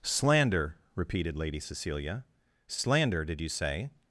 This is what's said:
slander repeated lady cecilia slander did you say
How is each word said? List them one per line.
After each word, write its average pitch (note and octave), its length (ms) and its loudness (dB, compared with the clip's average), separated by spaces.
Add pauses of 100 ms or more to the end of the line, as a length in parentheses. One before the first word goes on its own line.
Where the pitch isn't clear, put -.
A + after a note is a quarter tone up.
slander B2+ 720 2 (180)
repeated E2 420 0
lady D2+ 220 -2
cecilia D2+ 640 -6 (420)
slander A#2+ 560 2
did D#2 160 -2
you D#2+ 100 -4
say E2 420 -4 (180)